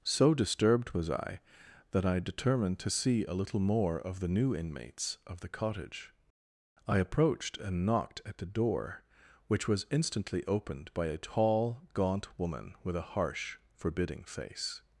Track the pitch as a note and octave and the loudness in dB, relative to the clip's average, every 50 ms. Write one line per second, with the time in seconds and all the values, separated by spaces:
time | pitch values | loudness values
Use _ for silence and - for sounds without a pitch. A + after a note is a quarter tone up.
0 | _ - - - C3 D3+ D#3 A#2 G#2 - - - A2 G#2+ A#2 A#2+ A#2+ - - F2+ | _ -4 2 6 6 6 6 4 2 0 2 4 6 6 6 6 2 -2 -4 -2
1 | D#2+ E2 C2 - - - - F2+ _ _ - - - - - - _ _ - F#2+ | -2 0 -2 -4 -4 -6 -10 -12 _ _ -20 -20 -20 -20 -20 -20 _ _ 0 2
2 | F#2 F#2 F#2 F#2 F2 - - - - B2+ C3 B2+ G#2+ F2+ F#2 - - G2+ - - | 2 4 2 2 -2 -4 -8 0 2 2 4 4 2 2 0 -2 -2 -2 -2 0
3 | - C3 B2 A2 - - F2 F#2 G2 - - G#2 F#2+ G2 G#2+ A2+ G#2 E2+ E2 C#2+ | 2 2 2 2 2 0 -2 -2 -2 0 0 2 2 4 4 4 2 2 0 -2
4 | - F#2 F#2 F#2 F#2+ E2+ F2+ G#2 C3 C3+ G#2+ D#2+ E2 E2 D2 B1+ A#1 A#1+ - - | -4 -6 -6 -4 -2 2 2 4 4 2 2 0 -2 -4 -6 -8 -10 -12 -8 -8
5 | - - - _ _ - F#2 F2 - - - - A2 A2 G#2+ G2+ D2+ - - - | -6 -6 -6 _ _ -12 -12 -10 -10 -12 -6 -4 -2 -2 -2 -4 -8 -10 -12 -14
6 | - - _ _ _ _ _ _ _ _ _ _ _ _ _ _ _ - G2+ G2 | -16 -16 _ _ _ _ _ _ _ _ _ _ _ _ _ _ _ 2 4 4
7 | F2+ - - D3 D#3 D#3+ - - - - - - - G2 F#2 F2 F2+ G#2 A#2 G#2+ | 4 2 4 4 4 4 4 0 -4 -10 -8 -8 -6 -2 0 2 2 2 2 2
8 | C2 - - - - G#2+ - - F#2+ F2 G2+ A2+ A#2 A#2 F#2+ B1+ G#1+ - - - | 0 -2 -10 -14 -12 -12 -10 -8 -10 -4 0 0 2 2 0 -2 -4 -6 -10 -14
9 | _ _ _ - - - - _ _ _ G#2+ G2+ - - G#2+ G2 - _ C#3 D3+ | _ _ _ -20 -20 -20 -20 _ _ _ 0 0 4 2 0 0 0 _ 0 0
10 | D#3+ - - A2 G2 - - F2+ - - G2 G#2 - - D#2 C2+ E2 - _ F2+ | 0 0 -2 -4 -4 -2 -4 -4 0 0 0 0 0 -4 -8 -8 -10 -8 _ -2
11 | E2+ D#2+ D2+ E2 - - - A2+ A2 A2 A2 A2 A#2 A#2+ A#2+ B2 - - _ G#2 | -2 -2 -2 -4 -8 -4 0 2 4 4 4 2 0 0 -4 -8 -12 -6 _ 2
12 | F#2+ F#2 F#2+ G2+ - - - - F2+ E2+ D#2 A#1 G1+ - - - - F#2 F2 E2+ | 2 2 2 -2 -4 -8 -6 -4 -4 -4 -4 -6 -10 -14 -18 -8 -6 -4 -2 -2
13 | E2 - - G2+ F2 D2 C#2+ - - - - - _ _ _ - - E2+ D#2+ F2+ | -4 -2 -2 0 0 0 -2 -6 -8 -10 -10 -14 _ _ _ -4 -4 -2 0 0
14 | F2+ E2 D2 D2+ - - - - B1 G1+ - - - - - - _ _ _ _ | -2 -2 -2 -10 -12 -10 -10 -10 -10 -10 -8 -8 -6 -6 -8 -10 _ _ _ _